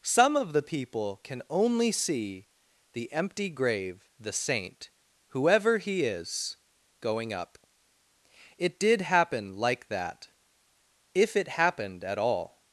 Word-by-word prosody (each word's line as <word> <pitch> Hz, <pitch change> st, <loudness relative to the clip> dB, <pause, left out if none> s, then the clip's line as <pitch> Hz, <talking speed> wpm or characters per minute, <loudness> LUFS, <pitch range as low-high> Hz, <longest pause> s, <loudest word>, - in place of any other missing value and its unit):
"Some 255 Hz, +5 st, +6 dB
of 265 Hz, -, 0 dB
the 150 Hz, -1 st, +3 dB
people 115 Hz, -10 st, -5 dB
can 130 Hz, -3 st, -10 dB
only 230 Hz, +7 st, +3 dB
see 105 Hz, -, -2 dB, 0.5 s
the 120 Hz, 0 st, -8 dB
empty 195 Hz, +5 st, -2 dB
grave, 110 Hz, -, -2 dB
the -, -, -8 dB
saint, -, -, -2 dB, 0.4 s
whoever 215 Hz, -, +5 dB
he 195 Hz, -2 st, -1 dB
is, 85 Hz, 0 st, -3 dB, 0.4 s
going 115 Hz, 0 st, -3 dB
up. 90 Hz, -4 st, -8 dB, 1.0 s
It 180 Hz, 0 st, -2 dB
did 220 Hz, +2 st, +5 dB
happen 170 Hz, -, +2 dB
like 120 Hz, +4 st, -1 dB
that, -, -, -6 dB, 0.9 s
if 205 Hz, +3 st, +4 dB
it 195 Hz, -4 st, +2 dB
happened 165 Hz, -, 0 dB
at -, -, -4 dB
all." -, -, -1 dB
155 Hz, 125 wpm, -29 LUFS, -, 1.0 s, Some